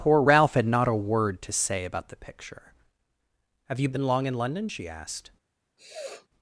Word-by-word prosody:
Poor 150 -2 +5
Ralph 150 +2 +7
had 125 -5 +2
not 120 +2 +2
a 120 - +2
word 105 -2 -1
to - - -13
say 95 -2 0
about 90 - -8
the - - -18
picture. - - -18 0.9
"Have 135 -1 -7
you 140 -1 0
been 135 +1 -4
long 130 +1 0
in 130 - -4
London?" 145 - -4
she 140 - -9
asked. 80 -2 -11
125 Hz, 180 wpm, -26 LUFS, 105-140 Hz, 0.9 s, Ralph